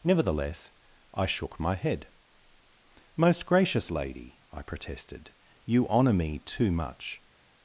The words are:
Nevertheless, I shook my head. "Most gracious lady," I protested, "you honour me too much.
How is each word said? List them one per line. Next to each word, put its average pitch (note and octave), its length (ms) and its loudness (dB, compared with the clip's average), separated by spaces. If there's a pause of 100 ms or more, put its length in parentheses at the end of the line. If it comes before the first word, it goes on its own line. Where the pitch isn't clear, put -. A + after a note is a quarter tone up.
Nevertheless, F2 680 0 (420)
I G2 140 0
shook - 320 -6
my E2+ 160 0
head. F#2+ 320 -4 (1080)
"Most E3+ 300 2
gracious F3 460 2
lady," C2 500 -6 (100)
I D2 120 -12
protested, - 720 -12 (340)
"you A#2+ 220 4
honour A#2+ 260 4
me D#2 240 0
too - 340 -2
much. D#2+ 500 -6 (420)